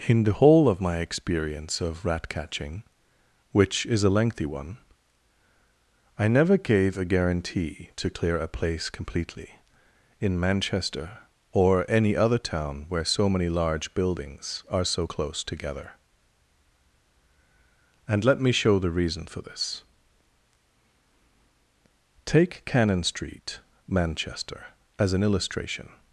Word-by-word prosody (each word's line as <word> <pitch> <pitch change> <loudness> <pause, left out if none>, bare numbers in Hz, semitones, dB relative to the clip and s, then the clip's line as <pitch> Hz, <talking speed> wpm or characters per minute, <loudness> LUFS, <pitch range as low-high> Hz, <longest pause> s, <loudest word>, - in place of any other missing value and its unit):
In 115 -3 +5
the 105 -1 +2
whole 150 +7 +9
of 95 - +2
my 90 -2 -1
experience 80 -2 -4
of 80 -2 -6
Rat 80 -1 -2
catching, 80 +10 -8 0.7
which 100 -2 +3
is 110 -4 0
a 100 - +6
lengthy 105 -4 +1
one, - - -10 1.4
I 105 - +2
never 155 - +6
gave 100 - +2
a 95 - -2
guarantee 90 -3 -2
to - - -2
clear 85 -1 -2
a 80 - -3
place 80 -1 -4
completely, 85 -1 -8 0.7
in 90 -4 -1
Manchester 95 +2 -2 0.3
or 95 -1 +4
any 110 -2 +3
other 115 +2 +3
town 75 -6 -6
where 85 -3 -3
so 100 -2 +3
many 90 -2 0
large 80 -2 -2
buildings 85 -8 -4
are 90 -1 0
so 85 -1 0
close 80 - -5
together. - - -9 2.2
And 105 -1 0
let 135 +3 +5
me 130 -2 +3
show 105 -4 +4
the 90 -2 -1
reason 85 -1 -2
for - - -11
this. - - -5 2.4
Take 170 +4 +3
Cannon 105 -8 +2
Street, - - -5 0.3
Manchester, 85 -5 -4 0.3
as 100 -3 +2
an 95 +1 +1
illustration. 100 -4 -2
95 Hz, 125 wpm, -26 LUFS, 85-105 Hz, 2.4 s, whole